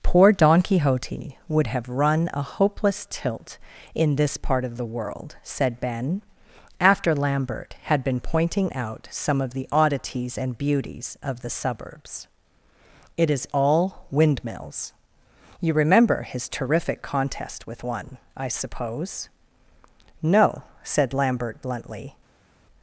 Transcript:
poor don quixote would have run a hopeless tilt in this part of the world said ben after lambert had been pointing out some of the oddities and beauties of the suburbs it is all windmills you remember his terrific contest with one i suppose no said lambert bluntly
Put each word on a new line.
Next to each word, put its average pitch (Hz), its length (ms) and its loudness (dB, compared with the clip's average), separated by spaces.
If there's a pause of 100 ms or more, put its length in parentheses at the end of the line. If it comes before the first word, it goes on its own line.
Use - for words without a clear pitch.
poor 190 280 8
don 170 300 6
quixote 139 760 0 (100)
would 151 200 2
have 120 200 -4
run 151 460 2
a 143 80 -2
hopeless - 680 0
tilt - 480 -6 (380)
in 151 200 2
this 143 220 0
part 127 280 0
of 120 100 -8
the 120 100 -4
world 113 580 -8
said 123 360 -2
ben 127 420 -4 (580)
after 185 340 4
lambert 139 720 -2
had 139 200 0
been 127 160 0
pointing 165 540 0
out 113 380 -6
some - 280 0
of 131 140 -2
the 131 180 -6
oddities 139 640 0
and 127 220 -4
beauties - 640 -4
of 127 200 -6
the - 80 -8
suburbs - 760 -8 (920)
it 165 140 2
is 139 240 -2
all 151 560 2
windmills 139 840 0 (680)
you 160 140 2
remember 156 500 6
his - 260 -8
terrific 139 540 -2
contest - 640 -6
with 117 180 -12
one 120 340 -8 (200)
i 135 100 -6
suppose 123 840 -8 (960)
no 175 400 4 (180)
said - 320 0
lambert 127 480 -2
bluntly 127 540 -10 (680)